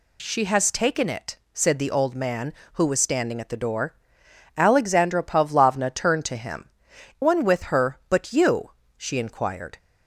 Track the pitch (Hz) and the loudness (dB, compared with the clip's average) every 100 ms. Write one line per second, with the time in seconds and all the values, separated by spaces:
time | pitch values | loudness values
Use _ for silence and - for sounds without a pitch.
0 | _ _ - - 196 208 - - 240 - | _ _ -8 -4 0 0 0 0 -2 0
1 | 208 110 - - _ - 170 139 143 139 | -4 -4 -10 -18 _ -2 0 0 0 0
2 | 135 127 131 120 131 - - - 160 135 | -2 -4 -6 -4 -8 -10 -14 -2 0 2
3 | - 135 117 117 113 117 120 110 147 _ | 0 0 -2 -6 -8 -6 -4 -4 -4 _
4 | _ _ _ - _ - 180 269 208 185 | _ _ _ -20 _ 2 4 4 4 2
5 | 175 180 170 160 151 147 131 135 131 - | 2 -2 0 0 2 4 4 4 -6 -2
6 | 180 160 - 120 113 71 - _ _ - | 0 0 -4 -8 -10 -12 -14 _ _ -20
7 | - _ 294 349 214 180 - 143 127 - | -20 _ 2 2 2 2 2 0 0 -4
8 | _ 185 - 254 349 120 - _ _ _ | _ -2 0 2 2 2 -6 _ _ _
9 | - 131 113 - 107 87 87 - _ _ | -6 -6 -6 -4 -6 -6 -12 -14 _ _